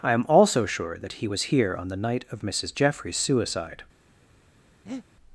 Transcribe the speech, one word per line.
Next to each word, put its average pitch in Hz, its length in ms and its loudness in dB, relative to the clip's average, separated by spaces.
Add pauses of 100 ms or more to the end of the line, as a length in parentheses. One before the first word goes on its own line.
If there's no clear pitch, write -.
I 127 100 2
am 117 140 2
also 156 380 6
sure 85 320 -6
that 95 160 -10
he - 140 -8
was 101 260 -4
here 107 240 2
on 92 140 -8
the 95 80 -6
night 117 340 -4
of 110 100 -10
Missus 95 300 -6
Jeffrey's 143 460 -2
suicide. 98 640 -2 (1500)